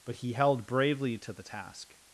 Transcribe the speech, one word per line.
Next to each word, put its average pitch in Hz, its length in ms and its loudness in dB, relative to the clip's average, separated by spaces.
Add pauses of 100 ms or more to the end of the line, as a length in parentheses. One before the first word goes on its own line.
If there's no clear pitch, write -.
But - 140 -8
he 120 160 -4
held 135 320 4
bravely 135 520 2
to - 140 -10
the - 120 -12
task. - 520 -14 (180)